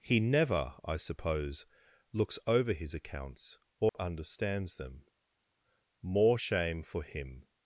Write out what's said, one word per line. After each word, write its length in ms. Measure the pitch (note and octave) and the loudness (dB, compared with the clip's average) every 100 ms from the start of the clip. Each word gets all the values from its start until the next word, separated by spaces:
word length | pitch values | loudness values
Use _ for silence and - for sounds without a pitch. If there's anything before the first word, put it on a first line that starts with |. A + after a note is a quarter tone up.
'He 160 | - A#2+ | 4 4
never, 560 | A2+ C#3+ D#3 E2+ B1+ - | 6 4 4 2 0 -6
I 140 | - D#2+ | -4 -4
suppose, 680 | - - E2+ D#2 D2 C#2+ - _ _ _ _ | -4 -4 0 0 -2 -6 -12 _ _ _ _
looks 280 | G#2+ G#2+ - - | -2 0 0 2
over 260 | A#2 A#2 | 2 2
his 220 | D#2+ D2+ | -2 -4
accounts, 640 | D#2 - C#2+ C2+ C2 - - _ _ | -8 -8 -10 -10 -12 -16 -16 _ _
or 220 | A2 - | 0 2
understands 760 | F2+ E2 D#2+ - G#2 G2 F2+ - | -6 -6 -8 -6 -2 -2 -4 -8
them.' 280 | C2 C2 _ _ _ _ _ _ _ _ _ _ | -12 -12 _ _ _ _ _ _ _ _ _ _
'More 380 | F2+ G2 A2+ A#2+ | 0 6 6 6
shame 480 | - G2 E2+ E2 | 2 0 2 -2
for 200 | - E2+ | -4 -6
him!' 440 | - - C2+ B1+ - _ | -6 -8 -8 -12 -20 _